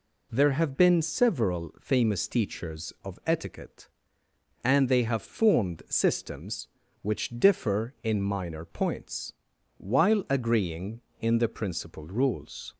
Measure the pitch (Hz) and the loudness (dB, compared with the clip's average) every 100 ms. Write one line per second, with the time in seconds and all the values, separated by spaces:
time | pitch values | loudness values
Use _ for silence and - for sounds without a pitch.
0 | _ _ _ 117 147 139 160 135 180 175 | _ _ _ 2 2 2 -2 4 4 4
1 | 160 - 247 143 101 87 82 - - 127 | 0 0 0 2 0 0 -4 -12 -2 2
2 | 113 101 - 123 98 - 82 78 - - | 2 0 -2 -2 -2 -4 -8 -8 -12 -10
3 | 98 90 - 165 92 - 71 - - _ | -12 -6 -2 -2 -4 -10 -16 -18 -20 _
4 | _ _ _ _ _ _ 123 139 131 127 | _ _ _ _ _ _ 0 2 4 2
5 | 113 113 - - 220 147 95 85 - - | 2 -2 -6 0 4 4 2 -4 -6 0
6 | 185 - - 71 90 - - _ _ _ | 0 0 -8 -10 -8 -10 -12 _ _ _
7 | 101 107 - 120 196 185 117 101 113 _ | -4 -4 -4 4 4 4 0 -2 -2 _
8 | 113 104 98 98 90 80 87 - 185 82 | -2 0 0 -2 -4 -6 -10 -2 -2 -2
9 | - - - _ _ _ _ _ 95 127 | -8 -12 -12 _ _ _ _ _ 0 2
10 | 185 220 - 135 113 117 90 82 95 117 | 4 2 0 -2 2 2 2 -4 -6 -8
11 | _ _ 113 113 113 - 101 85 82 - | _ _ 0 2 0 -2 -4 -4 -8 -12
12 | 78 104 135 82 73 - - | -6 0 0 0 -8 -14 -14